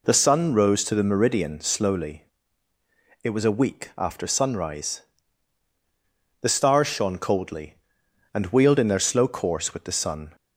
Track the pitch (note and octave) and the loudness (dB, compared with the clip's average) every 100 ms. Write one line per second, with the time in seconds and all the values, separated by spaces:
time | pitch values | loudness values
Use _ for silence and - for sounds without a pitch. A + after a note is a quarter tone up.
0 | - - - D3+ E3+ A2 G2+ G2+ - G#2+ | 2 2 4 2 2 4 4 2 0 0
1 | G2+ G2+ A#2+ G#2+ D2+ D2+ - - G#2 F#2+ | 0 2 2 0 -4 -6 -6 -2 0 0
2 | D2+ D#2 _ _ _ _ _ _ _ _ | -6 -10 _ _ _ _ _ _ _ _
3 | _ _ A#2 G#2+ A2 G#2 B2+ - - - | _ _ -6 0 0 2 -2 -2 -18 -6
4 | F2+ - F2 - C3+ A2 D#2+ D2+ - - | -6 -6 -6 -2 -2 -2 -6 -6 -10 -10
5 | _ _ _ _ _ _ _ _ _ _ | _ _ _ _ _ _ _ _ _ _
6 | _ _ _ _ A2+ - C#3 C#3+ C#3+ - | _ _ _ _ -4 0 2 4 0 -2
7 | G2 F#2 - G2 F#2 D#2+ D#2 _ _ _ | -4 -4 -2 -2 -2 -10 -12 _ _ _
8 | _ _ _ G#2+ F#2 B2+ C#3 C#3+ A2 G2 | _ _ _ -6 2 4 6 4 2 0
9 | - B2 B2+ - F#2 D#2+ - - - - | 0 0 0 -2 -4 -2 -6 -8 -8 -6
10 | F2+ D#2 D2+ _ _ | -6 -8 -12 _ _